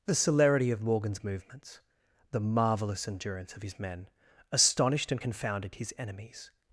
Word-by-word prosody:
The 195 - +2
celerity 140 -5 +5
of 115 -3 -3
Morgan's 110 -2 -2
movements, 100 +7 -10 0.5
the - - -2
marvellous 110 -2 0
endurance 95 -2 -9
of - - -16
his 100 -3 -11
men, 95 -1 -10 0.4
astonished 145 +4 +5
and 130 -4 -2
confounded 105 -4 -6
his 115 -4 -8
enemies. 110 -2 -12
110 Hz, 145 wpm, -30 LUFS, 100-125 Hz, 0.5 s, celerity